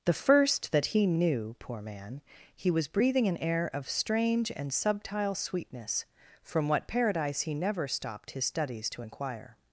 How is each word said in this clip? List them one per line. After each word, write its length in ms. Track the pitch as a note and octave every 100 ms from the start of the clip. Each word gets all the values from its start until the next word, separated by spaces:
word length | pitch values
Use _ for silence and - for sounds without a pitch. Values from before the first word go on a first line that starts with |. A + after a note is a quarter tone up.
The 80 | -
first 580 | E3 - C#4+ C#4 - -
that 160 | D3+ -
he 180 | G#3+
knew, 500 | G3 E3 F3 B2+ G#2+ A#2
poor 200 | - A2+
man, 420 | G#2+ G2+ G2+ C#3 _ - -
he 160 | - F#3
was 160 | E3 D3
breathing 400 | G3+ B3+ C4 G#3+
an 100 | E3+
air 320 | E3 E3 E3+
of 160 | C#3+ C3
strange 640 | - - A3 A#3 A#3 A3+
and 180 | - C#3+
subtile 600 | - G#3 G#3 - G#3 G3+
sweetness, 720 | G3 - F3+ - B2 A2 - - _ - -
from 260 | - E3 D3
what 200 | D3+ -
Paradise 540 | A#3+ A#3 E3+ C#3+ C#3+
he 120 | D#3
never 340 | D3 F#3 G3 C#3
stopped 440 | - B2 G#2+ -
his 120 | C3+
studies 460 | - - C#3+ A2+ -
to 120 | -
inquire. 580 | A2 - C3+ A#2 G#2+ - _